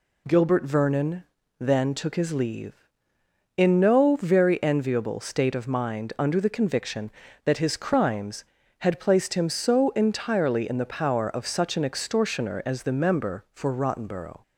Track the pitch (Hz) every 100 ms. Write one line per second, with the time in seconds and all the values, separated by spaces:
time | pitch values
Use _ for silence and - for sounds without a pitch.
0 | _ _ 139 170 165 180 139 147 143 139
1 | 151 180 - _ _ _ 123 135 135 143
2 | 160 175 165 147 120 110 104 _ _ _
3 | _ _ _ _ _ - 185 180 196 247
4 | 285 285 170 185 180 175 156 147 131 120
5 | 110 110 - - 131 127 120 127 120 110
6 | 110 - 143 175 208 220 202 123 - 113
7 | 107 - - - - 147 156 - - 277
8 | 165 107 101 - _ _ _ _ 180 175
9 | - 190 - 185 170 - - 247 269 -
10 | 214 208 - 214 147 117 117 123 123 -
11 | 151 120 110 127 - - 175 170 139 -
12 | - 220 220 - 113 98 - 127 - 131
13 | 170 170 110 92 _ - 143 127 135 -
14 | 104 95 80 - _